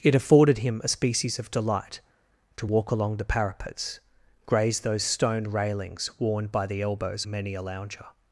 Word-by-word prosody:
It 145 -2 +6
afforded 145 0 +8
him 115 -2 -2
a - - -4
species 120 -2 +1
of 110 -3 -10
delight 110 -4 -2 0.6
to - - -6
walk 110 0 +1
along 105 -3 -1
the 110 - -5
parapets, 105 -4 -4 0.5
graze 110 0 +2
those 105 -3 -1
stone 110 +1 +1
railings 105 -3 -3
worn 105 -2 -1
by 105 -1 -1
the 100 0 -5
elbows 105 0 -3
many 100 -1 -6
a 95 - -7
lounger. 95 +2 -10
105 Hz, 165 wpm, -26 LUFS, 100-115 Hz, 0.6 s, afforded